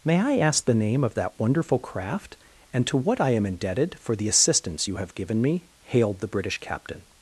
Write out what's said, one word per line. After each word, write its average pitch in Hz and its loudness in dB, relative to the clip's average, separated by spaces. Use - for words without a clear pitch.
"May 165 4
I 233 2
ask 151 2
the 123 4
name 113 2
of 113 -2
that 95 -4
wonderful 135 2
craft, 104 -8
and 123 0
to - -2
what 180 0
I 135 2
am 107 2
indebted 98 -4
for 113 -4
the 104 -2
assistance - 0
you 95 -6
have 95 -8
given 110 -2
me?" 160 -2
hailed 107 2
the 104 -4
British 95 -4
captain. - -10